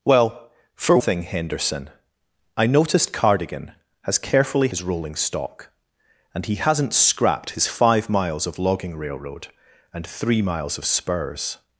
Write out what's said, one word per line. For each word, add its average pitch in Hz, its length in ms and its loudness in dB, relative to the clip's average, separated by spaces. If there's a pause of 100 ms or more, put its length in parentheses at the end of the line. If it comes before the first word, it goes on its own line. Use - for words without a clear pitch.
"Well, 123 480 4 (240)
for - 220 4
thing, 92 260 0
Henderson, 80 680 -6 (640)
I 113 100 4
noticed 156 460 2
Cardigan 85 600 0 (300)
has - 160 -2
carefully 135 500 2
his 90 160 -6
rolling 82 320 -4
stock - 540 -6 (640)
and 90 120 -4
he 104 100 -2
hasn't 147 380 0
scrapped - 580 2
his - 140 -2
five 113 440 2
miles 90 360 0
of 85 120 -6
logging 92 380 -2
railroad 71 520 -10 (460)
and 85 120 -8
three 113 360 0
miles 82 360 -4
of - 60 -10
spurs." 80 760 -4 (220)